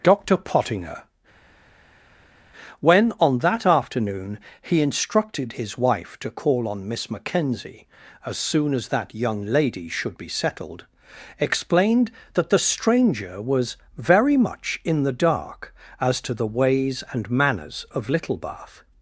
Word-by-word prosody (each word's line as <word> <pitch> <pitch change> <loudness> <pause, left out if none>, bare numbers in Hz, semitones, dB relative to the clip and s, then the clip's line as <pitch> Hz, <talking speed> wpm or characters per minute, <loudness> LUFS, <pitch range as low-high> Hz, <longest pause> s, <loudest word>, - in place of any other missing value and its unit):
Doctor 190 +1 +5
Pottinger, 100 - -3 1.8
when 185 +9 +7
on 140 -7 +4
that 225 - +1
afternoon 105 - +1 0.2
he 165 -4 +1
instructed 145 - -1
his 115 -1 -8
wife 125 -3 0
to - - -6
call 125 -6 -1
on 100 -1 -7
Miss 115 +1 -5
Mackenzie 130 - -4 0.4
as - - -5
soon 150 -3 +1
as 120 - -4
that 115 -6 -4
young 110 -3 -3
lady 115 - 0
should - - -5
be - - -13
settled, - - -5 0.5
explained 225 +6 +2 0.2
that 175 -1 0
the 200 - +5
stranger 155 - +2
was 125 0 -1 0.2
very 215 +12 +5
much 245 -7 0
in 160 -4 0
the 140 -1 0
dark 165 +4 -1 0.3
as 130 0 +1
to 125 - -5
the 115 -1 -3
ways 130 +3 0
and 115 -3 -5
manners 140 +2 0
of - - -6
Littlebath. - - -5
135 Hz, 135 wpm, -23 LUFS, 115-175 Hz, 1.8 s, when